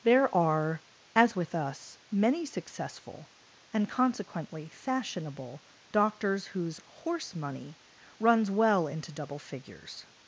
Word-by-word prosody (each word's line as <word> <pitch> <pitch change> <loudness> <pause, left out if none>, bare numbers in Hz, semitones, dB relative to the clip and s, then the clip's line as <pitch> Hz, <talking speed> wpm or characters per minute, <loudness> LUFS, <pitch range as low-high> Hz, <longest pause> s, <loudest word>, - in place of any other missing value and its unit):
There 250 0 +6
are, 160 -2 +3 0.3
as 230 0 +7
with 175 -3 -2
us, 150 -4 -5
many 230 +11 +3
successful, 300 - -8 0.4
and 215 -2 +1
consequently 185 -11 -1
fashionable, 155 - -4 0.3
doctors 205 -2 +2
whose 175 -3 -5
"horse 330 - -5
money" 145 -1 -7 0.4
runs 225 -2 +5
well 200 -4 +4
into 160 +3 -6
double 145 -1 -7
figures. 135 -2 -12
190 Hz, 110 wpm, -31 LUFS, 155-225 Hz, 0.4 s, as